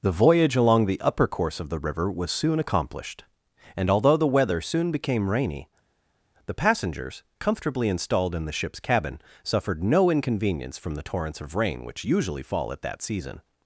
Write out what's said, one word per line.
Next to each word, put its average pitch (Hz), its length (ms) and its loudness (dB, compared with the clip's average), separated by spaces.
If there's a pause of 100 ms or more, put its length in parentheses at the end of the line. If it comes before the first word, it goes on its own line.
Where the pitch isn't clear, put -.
The 98 80 2
voyage 143 440 6
along 113 320 6
the 95 120 -2
upper - 280 2
course - 320 -4
of 78 100 -8
the 82 80 -2
river 78 340 -2
was 87 200 -4
soon 160 280 0
accomplished, - 640 -4 (540)
and 92 100 0
although 107 300 6
the 151 160 2
weather 110 260 2
soon 170 320 -2
became 120 380 -2
rainy, 95 400 -4 (760)
the 90 80 -8
passengers, 85 680 -2 (160)
comfortably 127 520 0
installed 92 440 0
in 80 120 -4
the 76 60 -6
ship's - 280 -6
cabin, 76 400 0 (220)
suffered 92 420 -2
no 180 240 4
inconvenience 98 680 0
from 80 160 -6
the 73 80 -6
torrents 78 400 -6
of 73 140 -8
rain 64 280 -2
which - 200 -12
usually 101 380 0
fall 67 300 -4
at - 80 -8
that - 220 -8
season. 85 400 -6 (220)